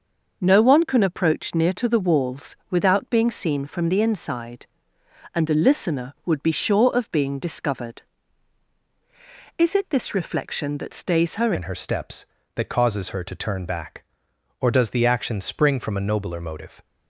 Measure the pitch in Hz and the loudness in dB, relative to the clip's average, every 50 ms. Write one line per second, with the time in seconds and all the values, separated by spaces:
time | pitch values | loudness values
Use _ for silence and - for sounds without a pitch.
0 | _ _ _ _ _ _ _ _ 180 180 190 208 226 247 277 320 339 - - 240 | _ _ _ _ _ _ _ _ 2 4 6 6 8 6 6 6 4 4 2 2
1 | 202 185 _ - 190 165 156 - - - - 165 160 175 185 - 247 226 226 220 | 2 2 _ 0 2 2 2 0 -4 -2 0 2 2 2 0 0 -2 0 0 0
2 | 175 180 165 143 131 127 127 139 - - - _ _ _ 185 180 190 190 185 208 | 2 2 2 2 2 0 -4 -6 -8 -10 -10 _ _ _ -2 2 4 4 2 2
3 | - _ - 226 226 240 - - - 170 147 139 139 143 - 165 170 165 180 196 | 0 _ 0 2 2 2 -2 -2 -2 0 -2 -2 -4 -6 -4 -2 -2 0 0 2
4 | 220 226 220 - - - 131 120 117 117 120 - - _ _ _ _ _ _ _ | 0 0 0 -2 -2 -4 -6 -6 -6 -10 -12 -16 -18 _ _ _ _ _ _ _
5 | _ _ _ - - - _ 170 160 151 151 151 170 247 196 - - 185 151 131 | _ _ _ -20 -20 -6 _ -2 0 2 2 4 4 4 2 2 0 -2 -4 -4
6 | 123 131 - _ _ 180 160 143 - 165 156 - - - 202 202 240 254 - 247 | -6 -8 -12 _ _ -4 -4 0 0 -2 -2 -2 0 0 2 4 2 2 2 0
7 | 233 - - 151 139 139 139 135 - 170 - - - 156 131 - 123 117 - - | -4 0 -2 -2 0 0 -4 -6 -4 -6 -6 -4 -4 -4 -4 -4 -8 -12 -12 -16
8 | _ _ _ _ _ _ _ _ _ _ _ _ _ _ _ _ _ _ _ _ | _ _ _ _ _ _ _ _ _ _ _ _ _ _ _ _ _ _ _ _
9 | _ _ _ _ - - - - - - _ - 330 330 - 294 - _ - 254 | _ _ _ _ -20 -20 -20 -20 -20 -20 _ 0 2 2 2 0 0 _ -2 0
10 | - - - 190 - - - 143 - - - - - 143 147 139 143 - - - | 0 0 -2 -2 -4 -2 -4 -4 -4 -4 -6 -4 -4 -4 -4 -4 -6 -6 -6 -6
11 | - - 175 165 170 165 - - 233 233 190 113 82 85 92 - - - 117 82 | -2 0 2 2 2 0 0 -2 0 0 0 -2 -4 -4 -4 -4 -2 -2 -2 -4
12 | - _ - - - _ _ _ _ _ _ - 113 _ - 123 123 120 101 104 | -4 _ -6 -6 -6 _ _ _ _ _ _ -6 -6 _ 0 2 2 2 2 0
13 | 92 - - 95 87 - 95 - - 110 98 95 90 85 90 82 78 - _ - | -2 -2 -4 -6 -6 -6 -8 -6 -4 -4 -4 -4 -4 -4 -4 -6 -6 -10 _ -20
14 | _ _ _ _ _ _ _ _ _ _ _ _ - 123 120 131 120 - - 123 | _ _ _ _ _ _ _ _ _ _ _ _ -2 2 2 2 2 2 0 2
15 | 117 120 123 120 - - 117 98 - - - - 151 143 139 123 - - 101 98 | 2 2 2 0 -2 -4 -4 -2 -2 -4 0 2 2 2 2 0 -4 -4 -2 -2
16 | 98 101 107 107 95 90 85 85 85 82 80 76 - - - - _ _ _ _ | 0 0 -2 -2 -2 -4 -6 -6 -6 -8 -8 -8 -12 -16 -18 -20 _ _ _ _
17 | _ | _